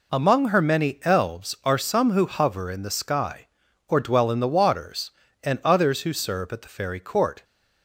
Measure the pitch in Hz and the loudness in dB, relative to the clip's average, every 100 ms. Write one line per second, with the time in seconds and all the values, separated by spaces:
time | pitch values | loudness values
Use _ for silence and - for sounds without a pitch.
0 | _ 135 160 254 262 202 151 156 147 - | _ 0 4 4 4 2 2 2 0 -2
1 | 170 185 92 85 - - 135 135 - 220 | 2 2 2 -6 -12 -6 -2 0 0 0
2 | 254 190 180 - 147 95 92 95 101 - | 2 2 0 0 -2 -2 -8 -8 -6 -8
3 | - 143 95 - _ _ _ _ _ 151 | -4 -4 -4 -8 _ _ _ _ _ -2
4 | 113 123 117 117 123 165 202 92 82 - | 2 2 4 0 0 2 2 0 -8 -12
5 | - _ _ _ 143 131 147 180 156 135 | -12 _ _ _ -6 -2 2 4 2 0
6 | 170 - - 92 92 113 - - 95 92 | -4 -6 -6 -6 -6 -10 -14 -8 -8 -8
7 | - 208 113 71 _ _ _ _ | -4 0 0 -4 _ _ _ _